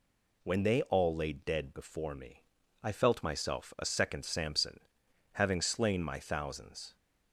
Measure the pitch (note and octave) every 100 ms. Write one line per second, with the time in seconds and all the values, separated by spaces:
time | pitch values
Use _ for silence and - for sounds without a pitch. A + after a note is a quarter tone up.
0 | _ _ _ _ - F#2+ G2 B2+ - F#2+
1 | E2+ D#2+ D#2 C#2+ - D#2+ C#2+ D2+ - -
2 | D#2 C#2 B1 - _ _ _ _ A2 G#2
3 | B2+ A#2 E2 D2 - C2 - - - -
4 | G2 D2 - - D#2 D2+ - - _ _
5 | _ _ _ - G2+ F2+ - - A2+ F#2
6 | D#2+ C#2 - D#2 C#2+ - G1+ - - _
7 | _ _ _